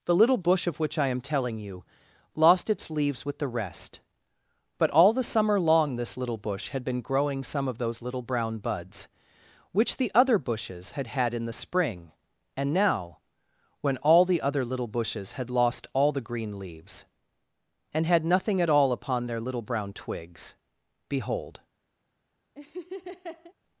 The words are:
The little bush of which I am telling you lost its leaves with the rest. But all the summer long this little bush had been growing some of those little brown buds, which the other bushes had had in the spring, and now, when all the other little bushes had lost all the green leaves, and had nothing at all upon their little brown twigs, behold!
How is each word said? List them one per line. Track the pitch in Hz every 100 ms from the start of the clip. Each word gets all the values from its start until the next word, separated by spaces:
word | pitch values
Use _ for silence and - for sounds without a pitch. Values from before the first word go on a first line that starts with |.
The | -
little | 175 233 247
bush | 170 185
of | - 147
which | 156 -
I | 135
am | 127
telling | - 147 123 110
you | 104 95 - _ _ _ _
lost | - 160 185 -
its | 202 -
leaves | 156 143 131
with | 143 -
the | 139
rest. | 113 95 - - - _ _ _ _ _ _ _ _
But | 160
all | 151 190
the | 226
summer | 240 226 214 208
long | 160 160 151
this | 120 120 -
little | 123 110
bush | 107 98 -
had | 135
been | 127 123
growing | - 135 143 135
some | 135 143 135
of | 117
those | 117 113
little | 123 127
brown | 120 123 117 113
buds, | 117 95 90 - - _ _ _ _ _ _
which | 190 247 -
the | 254
other | 220 262 214
bushes | 180 110 - 90 90
had | - 123
had | 131 120
in | 117
the | 117
spring, | - - 180 147 90 85 _ _ _ _ -
and | 139
now, | 165 202 113 87 - _ _ _ _ _ _
when | 143 135
all | 151 170
the | 180 180
other | 135 139
little | 123 127 120
bushes | 120 113 110 95
had | - 123
lost | 123 120 - -
all | 135 147
the | 139
green | 117 120 110 101
leaves, | 95 80 85 - - _ _ _ _ _ _ _ _
and | 160 160
had | 170
nothing | 160 185 - 190
at | 165
all | 147 135
upon | 123 - 123 120
their | 117
little | 117 123
brown | 107 117 101
twigs, | - - 92 85 87 - _ _ _ _ _ _
behold! | 139 110 101 73 - _ _ _ _ _ _ _ _ _ - 285 - - 381 370 339 359 330 339 _ _ _